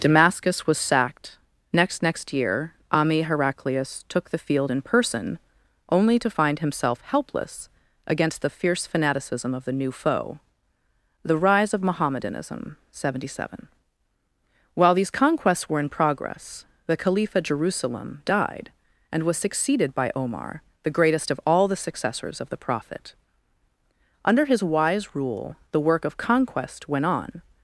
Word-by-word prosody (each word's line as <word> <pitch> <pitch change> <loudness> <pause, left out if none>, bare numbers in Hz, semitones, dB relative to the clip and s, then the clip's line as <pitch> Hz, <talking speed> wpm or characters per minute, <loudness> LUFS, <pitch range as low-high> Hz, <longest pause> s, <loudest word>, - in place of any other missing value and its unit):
Damascus 165 +5 +5
was 155 -3 +2
sacked - - +1 0.3
next 170 +2 +3
next 165 -2 -1
year, 140 +4 -1 0.2
ami 155 +1 +4
Heraclius 135 -4 -2
took 180 - -2
the 160 - -2
field 140 -3 0
in 130 +2 0
person, 235 - +1 0.5
only 220 +7 +5
to 230 - -2
find 150 -5 +1
himself 135 -6 -1
helpless 280 0 -3 0.4
against 160 -1 +1
the 145 - -3
fierce 175 -1 0
fanaticism 140 -6 -1
of 130 0 -8
the 125 - -3
new 135 -1 -2
foe. - - -2 0.8
THE 160 - +2
RISE 200 +5 +4
OF 210 - 0
MOHAMMEDANISM 160 -9 -3
seventy 135 -1 -5
seven - - -10 1.1
While 175 +1 +7
these 190 -1 +1
conquests 275 - +2
were 155 -1 0
in 145 0 -2
progress, 150 -1 -2 0.2
the 165 - +1
Khalifa 195 +2 +1
Jerusalem, 145 -4 -3
died - - -1 0.4
and 160 0 -1
was 170 0 +1
succeeded 205 - +1
by 130 -1 -1
Omar, 130 +4 -6 0.2
the 155 -1 -3
greatest 160 -3 +3
of 145 - -2
all 175 +5 +5
the 195 -1 -3
successors - - -5
of - - -8
the - - -10
prophet. - - -6 1.1
Under 295 +6 +5
his 245 -7 +2
wise 165 +4 +1
rule 135 -4 -5
the 155 - +2
work 160 0 +2
of 150 - -4
conquest 245 -6 -1
went 140 0 -1
on. 175 -1 -2
160 Hz, 145 wpm, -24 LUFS, 140-185 Hz, 1.1 s, While